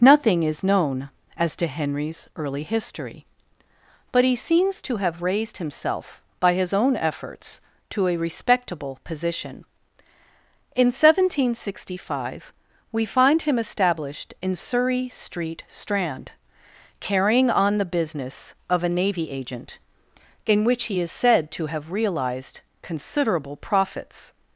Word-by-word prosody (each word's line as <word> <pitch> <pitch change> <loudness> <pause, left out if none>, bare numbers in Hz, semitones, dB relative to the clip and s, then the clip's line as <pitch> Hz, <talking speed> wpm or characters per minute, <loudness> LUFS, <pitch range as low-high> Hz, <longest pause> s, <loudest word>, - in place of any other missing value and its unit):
Nothing 250 - +8
is 155 0 -1
known 145 -9 +2 0.3
as 170 -2 0
to 170 - +1
Henry's 150 +1 -4
early 145 -2 -4
history; 225 +6 -5 0.8
but 250 0 +6
he 255 0 +4
seems 360 - +2
to 245 -5 -2
have 175 -4 -1
raised 200 +5 -1
himself 155 -6 -5 0.2
by 180 0 +5
his 185 +1 0
own 240 +6 +3
efforts 160 -4 -4 0.3
to 195 -3 +1
a 175 -1 +1
respectable 165 - 0
position. 170 +1 -4 1.1
In 250 -1 +5
seventeen 310 -2 +5
sixty 195 -5 -8
five - - -5 0.4
we 225 0 +1
find 265 +8 +5
him 290 -6 +2
established 170 -10 -1
in 185 0 -1
Surrey 250 +6 0
Street, 170 -9 -6
Strand, 180 -10 -3 0.7
carrying 215 +6 +4
on 205 -1 +3
the 195 -3 -2
business 155 -6 -4 0.2
of 180 -1 +3
a 175 - +2
navy 180 -2 0
agent, 130 -3 -7 0.7
in 210 -1 +5
which 240 +1 +3
he 195 -5 -1
is 170 -1 -2
said 205 -12 +4
to 160 0 -2
have 155 +1 -6
realized 135 - -2 0.2
considerable 165 - -1
profits. 195 +3 -2
185 Hz, 130 wpm, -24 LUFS, 160-235 Hz, 1.1 s, Nothing